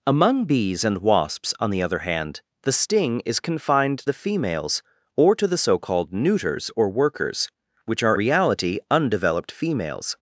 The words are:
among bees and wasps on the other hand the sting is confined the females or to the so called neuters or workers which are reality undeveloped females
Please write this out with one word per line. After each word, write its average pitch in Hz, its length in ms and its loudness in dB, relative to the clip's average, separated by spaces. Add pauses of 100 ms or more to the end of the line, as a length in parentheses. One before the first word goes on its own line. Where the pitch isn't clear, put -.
among 196 380 2
bees 110 380 0
and 107 140 0
wasps 90 640 0
on 110 100 0
the 95 140 0
other 87 160 -2
hand 80 420 -4 (220)
the 135 80 0
sting 143 520 0
is 117 160 -4
confined 139 640 0
the 139 100 -2
females 90 680 -4 (320)
or 175 200 6
to 208 120 0
the 175 120 0
so 98 180 2
called 87 340 -2
neuters 107 640 -2
or 110 140 2
workers 113 600 -2 (360)
which - 180 -2
are 110 140 2
reality 107 640 0 (140)
undeveloped 101 580 0
females 104 680 -4 (200)